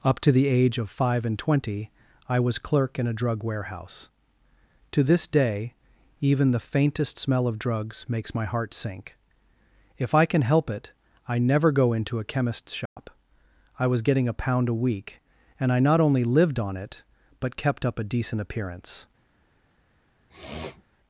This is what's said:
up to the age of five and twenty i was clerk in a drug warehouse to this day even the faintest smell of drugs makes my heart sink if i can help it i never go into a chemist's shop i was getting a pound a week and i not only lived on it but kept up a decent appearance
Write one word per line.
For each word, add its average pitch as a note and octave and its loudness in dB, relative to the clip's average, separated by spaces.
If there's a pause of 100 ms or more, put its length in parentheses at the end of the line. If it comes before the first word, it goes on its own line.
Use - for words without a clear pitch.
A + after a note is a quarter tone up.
up C3+ 0
to D3+ 4
the C3 4
age B2+ 2
of A2 -4
five A#2+ -2
and A2 -2
twenty G#2+ -2 (360)
i B2 0
was B2 0
clerk C#3 0
in B2 -2
a A#2 -2
drug A2+ -2
warehouse G2 -8 (840)
to D3 4
this E3 2
day A#2 0 (460)
even C#3 2
the A#2+ 0
faintest C#3+ -2
smell B2+ 0
of A2 -4
drugs A2 -6
makes A2+ -6
my A2 -2
heart A2+ -4
sink - -10 (840)
if B2+ -2
i D#3 6
can E3 2
help D3+ 2
it G#2+ -8 (360)
i A#2+ 0
never C#3+ 4
go C3 4
into A2+ -4
a A2 -6
chemist's A#2+ -4
shop - -12 (720)
i B2+ 2
was B2 2
getting C3 2
a A2+ -2
pound B2+ 0
a A#2+ 0
week A2+ -4 (400)
and B2+ 2
i B2 2
not D3 4
only C#3 4
lived C3 4
on G2 -4
it - -12 (360)
but B2+ -4
kept - -2
up A#2+ -2
a A2+ -4
decent A2 -2
appearance F#2 -8 (2000)